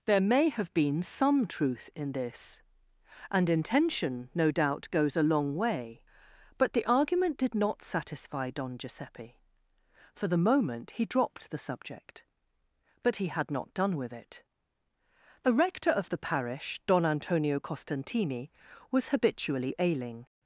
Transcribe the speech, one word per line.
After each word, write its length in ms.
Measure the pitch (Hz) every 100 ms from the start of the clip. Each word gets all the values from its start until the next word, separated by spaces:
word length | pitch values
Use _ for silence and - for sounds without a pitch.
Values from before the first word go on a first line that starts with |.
There 160 | - 202
may 280 | 196 254 320
have 240 | - 185
been 300 | 175 147 151
some 420 | 180 - 269 285
truth 460 | 202 - 143 120 -
in 200 | - 143
this; 500 | 131 120 - - - _ _ _ _ _ - -
and 180 | 190 175
intention, 800 | 165 156 262 330 - 147 123 127
no 160 | 170 160
doubt, 380 | 151 147 143 -
goes 260 | 160 151
a 60 | 165
long 340 | 151 156 143
way; 480 | 147 233 160 117 113 _ - - - - -
but 160 | 262
the 100 | 240
argument 520 | - 247 294 359 359 285
did 160 | 262
not 300 | 208 208 -
satisfy 680 | - 185 - 147 - 143 127
Don 300 | 135 131 123
Giuseppe. 640 | 127 - 131 - 117 _ _ _ _ _ _ _ -
For 120 | - 190
the 140 | 170
moment 520 | 185 277 165 117 - -
he 80 |
dropped 460 | 220 262 - - -
the 100 | 147
subject, 640 | - 123 - 101 - - _ _ _ _ _ _ _ _
but 140 | 240 220
he 100 | 180
had 240 | 165 147
not 240 | 143 -
done 200 | - 196
with 160 | 165 120
it. 300 | 120 - - _ _ _ _ _ _ _ _ _ _
The 100 | 262
rector 380 | 233 359 - 349
of 180 | 240 175
the 80 | 160
parish, 640 | - 151 120 135 - - -
Don 180 | 180
Antonio 540 | 165 151 - 170 151 143
Costantini, 880 | - 139 - 139 135 233 175 123 139 _ - - -
was 200 | 262 -
habitually 680 | 254 226 - - 135 127 -
ailing. 480 | 180 151 123 117 127 _